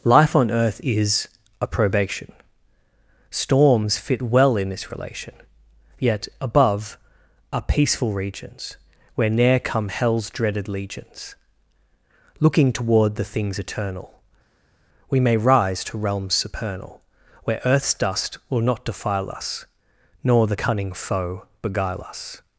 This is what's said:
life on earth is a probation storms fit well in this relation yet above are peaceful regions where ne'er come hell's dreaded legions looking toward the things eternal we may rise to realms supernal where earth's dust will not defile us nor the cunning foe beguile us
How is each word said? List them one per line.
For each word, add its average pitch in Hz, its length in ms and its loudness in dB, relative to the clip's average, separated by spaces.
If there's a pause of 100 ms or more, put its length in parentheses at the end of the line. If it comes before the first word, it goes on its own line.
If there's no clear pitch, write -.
life 135 320 6
on 127 140 4
earth 113 320 0
is 104 460 0 (340)
a - 60 -4
probation 101 640 -2 (1000)
storms 131 680 4
fit - 240 -4
well 127 340 4
in 98 140 0
this - 240 -10
relation - 400 -12 (680)
yet 110 300 0 (120)
above 110 560 2 (540)
are 127 100 -2
peaceful 123 520 0
regions - 640 -10 (380)
where 113 140 2
ne'er 120 300 4
come 107 300 -2
hell's 113 400 0
dreaded 104 400 -2
legions 101 680 -10 (1040)
looking 143 320 4
toward 110 460 2
the 104 80 -4
things 104 340 -4
eternal 98 640 -8 (880)
we 135 80 2
may 120 160 4
rise 107 480 2
to - 140 -10
realms 101 380 -4
supernal - 680 -8 (400)
where 113 220 -2
earth's 135 280 2
dust - 460 -4 (100)
will 123 120 0
not 117 240 -2
defile 101 440 -4
us - 360 -10 (580)
nor 120 240 4
the 104 80 0
cunning 101 400 -2
foe 92 540 -6 (160)
beguile 95 400 -4
us - 400 -16 (160)